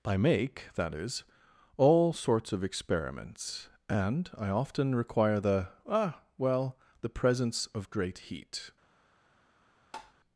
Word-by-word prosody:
I 100 -2 0
make, - - +2
that - - -2
is, - - -5 0.5
all 165 +5 +8
sorts 115 -7 0
of 100 -3 -2
experiments, 65 -8 -4 0.2
and 110 - 0
I 110 -4 -4
often 135 +5 0
require 110 -3 +3
the, 100 -2 +2 0.2
ah, 210 -7 0 0.2
well, 130 0 0 0.2
the 115 - -4
presence 125 -1 +1
of 105 -5 -9
great 95 -3 -3
heat." - - -9
115 Hz, 115 wpm, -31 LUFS, 100-130 Hz, 0.5 s, all